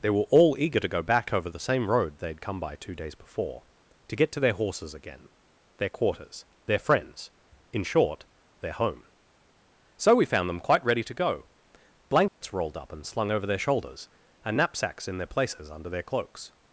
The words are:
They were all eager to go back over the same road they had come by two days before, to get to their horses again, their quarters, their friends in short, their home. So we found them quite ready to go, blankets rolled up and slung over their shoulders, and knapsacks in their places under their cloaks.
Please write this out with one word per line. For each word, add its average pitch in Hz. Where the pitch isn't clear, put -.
They 107
were 104
all 156
eager 143
to 98
go 85
back 113
over 87
the 85
same 127
road 95
they 87
had 80
come 95
by 85
two 92
days 80
before, 71
to -
get 147
to 151
their 127
horses 92
again, 71
their 98
quarters, -
their 104
friends 87
in 107
short, 85
their 80
home. 98
So -
we 233
found 90
them 87
quite 143
ready 117
to -
go, 113
blankets 180
rolled 82
up 76
and 78
slung 107
over 104
their 98
shoulders, 101
and 110
knapsacks -
in 92
their 87
places 117
under 80
their 87
cloaks. -